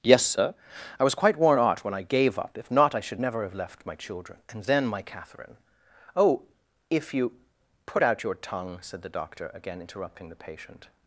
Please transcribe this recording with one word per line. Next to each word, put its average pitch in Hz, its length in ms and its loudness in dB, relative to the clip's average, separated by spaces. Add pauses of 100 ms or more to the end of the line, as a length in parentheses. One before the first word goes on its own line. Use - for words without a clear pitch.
"Yes, 123 220 8
sir. 123 300 0 (440)
I 131 40 4
was 135 100 4
quite 196 240 2
worn 151 220 6
out 113 240 2
when 101 100 -6
I 98 80 -8
gave 131 380 2
up, - 180 -10
if - 140 -12
not, 143 240 4
I 110 60 -4
should 113 200 -8
never 113 240 -4
have 95 100 -8
left 92 320 -10
my 80 100 -10
children; - 420 -12 (100)
and 107 160 -12
then, 135 240 2
my 98 140 -6
Catherine! - 560 -16 (580)
Oh, 180 280 4 (460)
if 156 240 -2
you" 123 200 0 (520)
"Put - 160 0
out 117 220 2
your 95 140 -4
tongue," 90 440 -8
said 87 220 -14
the 90 80 -12
doctor, 80 440 -10
again 90 260 -12
interrupting 85 480 -14
the 82 80 -16
patient. - 520 -18 (180)